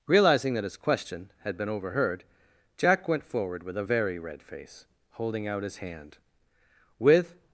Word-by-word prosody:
Realizing 170 -10 +6
that 110 - -2
his 100 - -8
question 95 +4 -3
had 100 -4 -5
been 105 +1 -4
overheard, 100 -4 -2 0.5
Jack 185 0 +4
went 160 -3 0
forward 90 -2 -5
with 90 +2 -10
a 105 - -3
very 100 -4 0
red 85 - -12
face, - - -16 0.3
holding 110 -2 -5
out 100 -1 -4
his 100 -1 -8
hand. 80 -5 -13 0.8
With 170 +3 +5
105 Hz, 160 wpm, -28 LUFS, 90-135 Hz, 0.8 s, Realizing